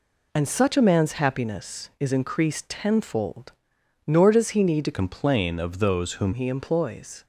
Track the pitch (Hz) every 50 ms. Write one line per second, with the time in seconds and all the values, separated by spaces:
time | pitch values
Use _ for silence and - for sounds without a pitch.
0 | _ _ _ _ _ _ _ 151 143 - - - 254 285 - 285 240 196 170 165
1 | 156 151 - - 151 135 - - 123 110 104 92 - - - - - - _ _
2 | 143 131 135 131 127 - - - 160 156 147 - - _ - - - 208 220 220
3 | - - - 110 104 85 - 123 - - _ _ _ _ _ _ _ _ _ _
4 | _ - 151 165 185 208 214 233 220 - - 214 196 180 156 151 139 160 - -
5 | 95 92 - - - 143 139 110 92 85 85 82 85 87 90 92 107 101 92 87
6 | 87 87 - - 101 98 95 123 127 127 127 135 - - 165 170 165 117 101 123
7 | 139 - - - _